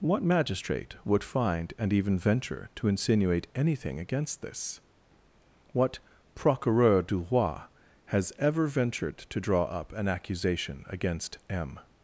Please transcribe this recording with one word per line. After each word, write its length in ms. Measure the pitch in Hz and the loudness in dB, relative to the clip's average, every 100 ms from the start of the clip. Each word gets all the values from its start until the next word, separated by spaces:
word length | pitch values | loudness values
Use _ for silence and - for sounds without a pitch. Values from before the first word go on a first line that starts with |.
What 220 | 151 196 | 2 2
magistrate 720 | 175 175 143 92 - 62 - - | 4 2 2 -2 -2 -4 -4 -10
would 180 | - 101 | 2 2
find 520 | - 135 113 82 85 - | 2 0 2 0 -4 -4
and 160 | 104 | 2
even 240 | 101 98 95 | 2 2 2
venture 540 | 104 117 - 65 50 | 2 2 -2 -10 -10
to 140 | - 107 | -2 0
insinuate 580 | 98 - 110 92 87 - | 0 2 4 4 2 -2
anything 460 | - 156 147 - 67 | -2 0 0 -6 -8
against 420 | 87 131 151 - | -6 -4 -4 -8
this? 380 | - - - - _ _ _ _ _ _ _ _ _ | -10 -10 -10 -10 _ _ _ _ _ _ _ _ _
What 260 | 123 131 - _ _ _ | 0 0 -2 _ _ _
procureur 680 | - 160 131 120 113 120 95 | 0 0 2 2 4 6 6
du 260 | 87 95 85 | 2 -2 0
roi 360 | 123 95 - - _ _ _ - | 2 2 -2 -14 _ _ _ -2
has 260 | 101 95 - | 0 0 -2
ever 280 | 147 156 156 | -2 0 0
ventured 500 | 139 120 - 78 - | 0 -2 -2 -6 -8
to 240 | - 110 | -8 -6
draw 240 | 95 90 76 | 2 2 2
up 260 | 85 78 | -4 -8
an 160 | 107 101 | -4 -2
accusation 800 | 90 - 90 92 85 - 69 - | -2 -4 -2 0 0 -4 -10 -12
against 500 | 92 92 82 - - - | -4 -2 -2 -6 -12 -8
M. 320 | 95 73 - - _ | -6 -6 -10 -18 _